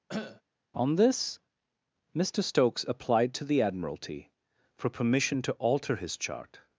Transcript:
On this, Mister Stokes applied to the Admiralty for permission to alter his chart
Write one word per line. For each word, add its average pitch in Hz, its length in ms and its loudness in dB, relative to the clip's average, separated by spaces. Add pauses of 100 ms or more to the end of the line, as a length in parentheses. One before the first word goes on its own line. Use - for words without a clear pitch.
(760)
On 143 220 2
this, 240 420 2 (720)
Mister - 280 0
Stokes - 440 2
applied 123 500 0
to 143 100 -8
the 139 160 2
Admiralty 82 720 -4 (440)
for - 140 -4
permission 127 520 0
to 127 120 -2
alter 127 420 0
his 90 220 -8
chart - 420 -10 (200)